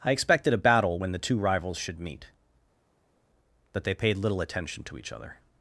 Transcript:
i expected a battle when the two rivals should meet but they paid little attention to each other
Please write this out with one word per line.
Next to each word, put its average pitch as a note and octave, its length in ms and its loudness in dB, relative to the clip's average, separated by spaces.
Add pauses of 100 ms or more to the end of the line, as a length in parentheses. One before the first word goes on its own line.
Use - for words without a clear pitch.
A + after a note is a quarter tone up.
i C3 80 0
expected D3+ 400 2
a A#2 60 4
battle G#2 420 4
when F#2 140 -2
the F#2 80 -4
two - 180 -2
rivals F#2 400 0
should E2+ 220 -10
meet E2+ 300 -12 (1400)
but G2 120 -4
they G2 120 -2
paid G#2+ 200 2
little G2 240 0
attention - 440 -6
to D2 140 -14
each - 140 -14
other A1+ 280 -14 (220)